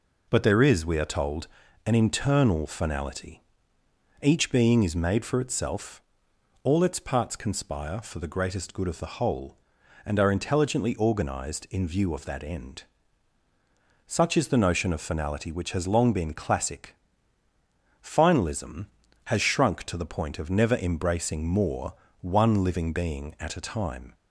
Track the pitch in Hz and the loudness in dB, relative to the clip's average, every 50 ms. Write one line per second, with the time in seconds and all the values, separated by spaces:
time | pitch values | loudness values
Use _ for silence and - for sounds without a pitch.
0 | _ _ _ _ _ _ - 113 - 113 101 110 131 147 117 82 80 85 82 76 | _ _ _ _ _ _ 2 4 6 6 6 6 6 6 6 4 2 -2 0 0
1 | 76 - - - 73 71 73 82 - - _ _ _ _ _ _ _ 110 113 117 | 0 -2 -2 -2 -2 -2 -4 -6 -8 -12 _ _ _ _ _ _ _ 2 4 4
2 | 110 104 - - - 135 143 143 139 113 87 78 76 - - - 87 78 76 69 | 4 2 2 0 0 2 2 4 4 4 2 2 -2 -6 -4 -4 -4 -2 -2 -4
3 | 71 67 64 - - 78 76 _ _ _ _ _ _ _ _ _ _ _ _ _ | -6 -6 -8 -12 -16 -16 -18 _ _ _ _ _ _ _ _ _ _ _ _ _
4 | _ _ _ - - 143 180 151 - - - 127 117 117 120 117 104 85 80 90 | _ _ _ 0 2 2 4 4 2 0 2 4 6 6 6 6 4 2 2 0
5 | 82 87 98 117 - - - 127 127 - - - - 67 82 104 - - - - | 0 2 2 0 0 0 -2 -2 -2 -4 -6 -6 -4 -4 -6 -6 -8 -12 -18 -20
6 | _ _ _ _ _ _ _ _ _ _ _ _ _ 127 147 165 180 180 180 - | _ _ _ _ _ _ _ _ _ _ _ _ _ 2 4 4 2 0 0 -4
7 | _ - 135 123 110 - - - - 107 95 - - _ 76 71 73 76 90 117 | _ -2 0 0 0 -2 -6 -6 -4 -4 -4 -4 -6 _ -8 -6 -6 -6 -6 -8
8 | 110 - - - 80 78 - 92 92 92 92 98 - - - - 92 90 80 - | -8 -10 -10 -8 -8 -6 -2 -2 -2 -2 -2 -6 -8 -8 -6 -4 -4 -4 -4 -6
9 | - - - - 123 110 76 65 67 65 - _ _ _ _ _ _ _ - - | -8 -10 -4 -2 -2 -2 0 -2 -8 -12 -16 _ _ _ _ _ _ _ -20 -14
10 | - 107 104 101 98 101 98 95 - - 143 151 151 139 - 147 95 120 117 - | -6 -2 2 4 4 4 4 2 0 0 2 2 2 2 0 -2 -2 -2 -2 2
11 | 107 113 113 104 85 69 67 65 65 73 80 - - _ - 95 92 80 82 98 | 0 2 2 0 -2 -4 -4 -8 -8 -8 -8 -10 -10 _ -4 -4 -4 -2 0 0
12 | 101 90 76 69 - - 69 67 - 73 87 85 62 65 71 - - _ _ _ | 0 0 -2 -4 -6 -8 -10 -8 -8 -8 -8 -8 -10 -12 -16 -18 -20 _ _ _
13 | _ _ _ _ _ _ _ _ _ _ _ _ _ _ _ _ _ _ _ _ | _ _ _ _ _ _ _ _ _ _ _ _ _ _ _ _ _ _ _ _
14 | _ _ - - 170 170 - 170 147 - 151 127 101 90 87 - - 95 82 73 | _ _ 0 0 2 4 2 0 2 4 4 4 4 4 2 2 0 -2 -2 -4
15 | - - 82 78 76 73 73 73 - 87 78 87 82 - - 95 82 92 104 113 | -4 -4 -4 -4 -2 -4 -4 -6 -8 -8 -8 -6 -6 -4 -4 -4 -2 2 2 4
16 | 123 123 104 95 82 78 78 - - - 110 90 - - 85 - - - _ _ | 4 4 2 2 -2 -4 -6 -8 -2 -2 -2 -2 -2 -6 -8 -10 -16 -20 _ _
17 | _ _ _ _ _ _ _ _ _ _ _ _ _ _ _ _ _ _ _ _ | _ _ _ _ _ _ _ _ _ _ _ _ _ _ _ _ _ _ _ _
18 | _ - - 156 156 175 175 135 92 78 69 - 69 62 62 80 101 - _ _ | _ -2 2 4 6 6 6 4 2 0 -4 -6 -10 -10 -10 -12 -12 -12 _ _
19 | _ _ _ _ _ - 117 104 - - - - 139 107 82 - - - - 85 | _ _ _ _ _ -2 -2 0 0 0 2 2 2 2 2 -2 -8 -10 -6 -6
20 | 85 78 - - 82 76 76 - 80 78 92 101 117 107 123 - - 87 82 78 | -8 -6 -4 -6 -6 -6 -6 -8 -4 -2 2 2 4 2 2 0 0 -2 -2 0
21 | - 87 85 85 - - 82 78 78 82 90 104 101 82 65 64 67 - - _ | 0 0 0 -2 -4 -6 -6 -4 -2 0 2 2 2 0 -2 -4 -8 -10 -12 _
22 | _ _ _ _ - 90 90 104 110 113 107 101 92 90 85 90 82 82 80 87 | _ _ _ _ -8 0 2 4 4 6 4 4 2 0 0 -2 -4 -2 -2 -2
23 | 87 82 73 69 71 76 78 _ 80 80 - - - - - 117 101 80 64 64 | -4 -4 -4 -6 -10 -12 -12 _ -10 -10 -10 -10 -12 -8 -6 -4 -4 -4 -6 -10
24 | 64 - _ _ _ _ | -14 -20 _ _ _ _